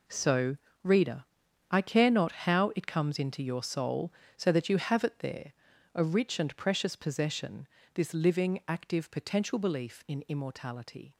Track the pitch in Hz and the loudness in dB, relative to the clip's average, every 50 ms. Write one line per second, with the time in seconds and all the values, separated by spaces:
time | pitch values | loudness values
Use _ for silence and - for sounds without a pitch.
0 | _ _ - - - 156 131 127 127 127 139 - _ _ _ _ - 180 196 196 | _ _ -8 0 2 2 2 2 2 0 -4 -6 _ _ _ _ 2 4 6 6
1 | 175 120 113 - - _ _ _ _ _ _ _ _ _ - 190 190 - - 226 | 6 2 -2 -10 -12 _ _ _ _ _ _ _ _ _ 0 0 0 4 4 6
2 | 233 247 240 214 170 160 - - - 180 175 180 202 214 - 190 - - - 165 | 6 6 6 4 2 2 -2 -4 0 2 4 4 2 2 0 -6 -8 -2 -2 0
3 | 147 147 143 - 143 135 - - 139 127 123 123 120 - - 143 127 123 127 135 | 0 0 -2 -2 -4 -4 -4 -4 -4 -4 -4 -4 -4 -4 -4 -2 -2 -2 -2 -2
4 | 165 175 _ - - - _ - - 185 160 165 - - 196 180 - - 233 226 | -4 -6 _ -16 -20 -20 _ 0 2 4 4 4 4 4 0 0 2 0 0 2
5 | - - _ _ - 139 - - - 143 _ _ _ _ _ _ _ _ _ 175 | 0 -2 _ _ -8 -6 -6 -8 -12 -16 _ _ _ _ _ _ _ _ _ 0
6 | 165 160 165 220 254 - - - 160 139 - - - 196 196 - - 190 - _ | 0 2 2 0 0 0 -2 -4 -2 -4 -4 -2 -2 -2 0 0 -2 -4 -6 _
7 | - 156 139 - 151 151 - - - - 101 110 139 _ _ _ _ _ _ - | -6 -4 -2 -2 -2 -2 -2 -6 -8 -10 -12 -14 -16 _ _ _ _ _ _ -4
8 | 165 - - 165 160 180 170 180 185 185 185 196 _ - 165 175 - - 180 165 | -4 -2 -2 2 2 2 2 2 0 0 -2 -4 _ -6 -6 -6 -4 -2 -2 -2
9 | 156 - - 151 - - - 202 208 - - 226 196 190 156 131 123 117 - - | -2 -4 -8 -8 -6 -2 -2 -2 0 0 -4 -2 0 0 -2 -2 -6 -8 -12 -16
10 | - - 147 139 - - 151 143 139 131 - - - 127 120 120 117 - - - | -10 -8 -6 -6 -4 -4 -4 -4 -4 -6 -8 -10 -10 -10 -10 -10 -14 -14 -16 -16
11 | - 139 _ | -18 -16 _